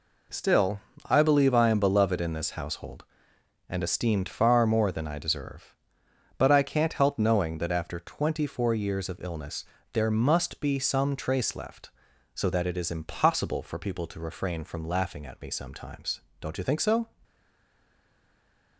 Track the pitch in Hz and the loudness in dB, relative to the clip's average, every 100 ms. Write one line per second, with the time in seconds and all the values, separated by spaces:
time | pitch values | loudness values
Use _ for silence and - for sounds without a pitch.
0 | _ _ _ - 190 151 95 104 _ - | _ _ _ -6 2 4 4 0 _ -20
1 | - 131 156 147 135 120 117 107 98 101 | 2 4 6 6 6 6 6 4 4 6
2 | 95 87 85 80 80 - 73 - 73 - | 4 2 0 -2 -4 -6 -8 -8 -10 -12
3 | - _ _ _ _ _ _ 90 87 - | -18 _ _ _ _ _ _ -4 -2 0
4 | 117 101 92 - 117 120 113 110 104 87 | 0 0 -2 0 4 4 4 2 2 -2
5 | 78 73 76 76 67 - - _ _ _ | -6 -6 -4 -6 -8 -14 -20 _ _ _
6 | _ _ _ _ 135 143 139 151 156 - | _ _ _ _ 4 4 4 0 -2 2
7 | 143 143 110 110 82 82 85 87 85 85 | 0 2 2 4 2 -2 -2 -2 -2 -8
8 | - - 147 151 147 - 120 113 101 98 | -10 -4 -2 -2 -4 -2 0 0 -2 -2
9 | 95 87 90 82 76 - - _ _ 113 | -6 -8 -6 -6 -8 -10 -14 _ _ -2
10 | 110 110 127 170 - - 147 139 - 135 | 0 2 2 2 0 -4 -4 -2 -2 0
11 | 139 135 - 131 - - - - - _ | -2 -2 -2 -2 -2 -6 -12 -14 -20 _
12 | _ _ _ - 95 87 87 90 85 82 | _ _ _ -4 0 0 0 -2 -4 -6
13 | 82 - 165 - - 71 - 85 101 87 | -6 2 2 2 -4 -4 -6 -6 -6 -6
14 | 85 - 82 - 95 85 76 85 80 90 | -8 -8 -10 -6 -4 -4 -6 -8 -4 -2
15 | 92 78 71 - 71 - 67 71 67 - | -2 -6 -12 -12 -10 -10 -10 -12 -12 -10
16 | - - _ _ - - 90 156 - 226 | -10 -10 _ _ -8 -4 -2 0 2 0
17 | 226 _ _ _ _ _ _ _ _ _ | -2 _ _ _ _ _ _ _ _ _
18 | _ _ _ _ _ _ _ | _ _ _ _ _ _ _